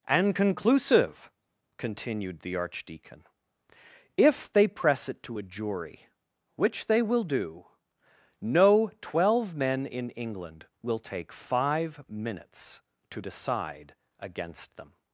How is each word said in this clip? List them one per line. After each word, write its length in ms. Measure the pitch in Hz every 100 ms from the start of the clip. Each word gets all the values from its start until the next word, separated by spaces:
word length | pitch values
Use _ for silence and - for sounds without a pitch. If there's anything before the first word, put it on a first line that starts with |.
| -
"And 280 | 143 202
conclusive," 960 | 190 202 - 214 269 - 233 87 - - _ _ _ _ -
continued 640 | 117 101 123 107 95 85
the 140 | 90
archdeacon; 720 | 90 87 - - 80 - 58 _ _ _ _ _ - - - _ -
"if 340 | 285 - -
they 160 | 208 208
press 420 | - 165 135 -
it 140 | 123
to 140 | - 110
a 60 |
jury, 640 | 95 98 107 95 80 - _ _ _ _ _
which 320 | - 202 - -
they 140 | 220
will 220 | 220 240
do, 440 | 180 135 87 82 - _ _ _ _ _ _ _
no 520 | 107 147 196 214 214 -
twelve 540 | - 160 190 233 214
men 300 | 156 131 131
in 260 | 135 127 123
England 560 | - 117 98 82 80 - _
will 180 | 117 113
take 340 | - 92 82
five 680 | - - 123 139 156 165 147 -
minutes 720 | 107 113 95 - - - - _ _ _
to 120 | 117
decide 760 | 98 - - 117 80 73 73 _ _ _
against 580 | 98 90 85 85 - -
them." 180 | 73 _ _